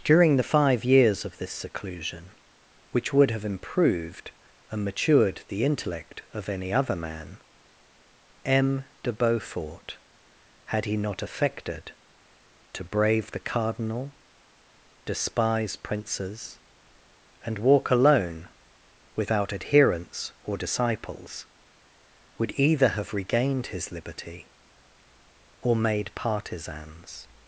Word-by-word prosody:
During 155 -2 +7
the 125 - 0
five 140 -6 +4
years 125 -6 +6
of - - -9
this - - -7
seclusion, 90 -2 -8 0.6
which - - -1
would 140 0 +7
have 110 -2 -4
improved 90 -4 -1 0.4
and 105 -1 -3
matured 100 - +3
the 100 +4 -3
intellect 90 - -3
of - - -7
any 95 -1 -4
other 135 -5 +2
man, 80 -2 -9 1.1
M. 135 0 +2 0.2
de 120 - -1
Beaufort, 105 -9 -3 0.7
had 110 -1 -2
he 105 0 -1
not 105 -2 -3
affected - - -4 0.8
to - - -7
brave 105 +3 +1
the - - -7
cardinal, 115 +3 -3 0.9
despise 110 -2 0
princes, 105 0 -6 0.9
and 110 -2 -4
walk 135 +5 +5
alone 120 - +4 0.7
without 105 -1 0
adherents 100 - +3
or - - -4
disciples, 120 -3 -3 0.9
would 115 -2 -2
either 140 -2 +5
have 105 0 -5
regained 120 +6 0
his - - -6
liberty 85 0 -11 1.1
or 120 -1 +2
made 110 -2 0
partisans. 85 -7 -7
110 Hz, 105 wpm, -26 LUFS, 95-125 Hz, 1.1 s, During